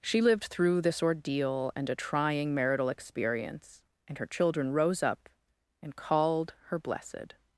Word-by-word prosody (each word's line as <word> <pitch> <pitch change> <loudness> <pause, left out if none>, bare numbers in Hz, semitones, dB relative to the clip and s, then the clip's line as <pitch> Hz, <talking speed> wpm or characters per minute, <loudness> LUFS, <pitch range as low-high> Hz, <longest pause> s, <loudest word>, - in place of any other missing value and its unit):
She 225 - +2
lived 230 -2 +5
through 175 0 +2
this 170 -1 +1
ordeal 140 -5 0
and 140 -1 -4
a 130 - -1
trying 145 +1 0
marital 135 0 +2
experience, 115 - -5 0.2
and 145 - -10
her 110 - -5
children 155 -4 0
rose 165 +5 +2
up - - -1 0.5
and 145 -5 -13
called 160 +1 +1
her 175 - -4
blessed. 165 - -8
150 Hz, 150 wpm, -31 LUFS, 135-165 Hz, 0.5 s, lived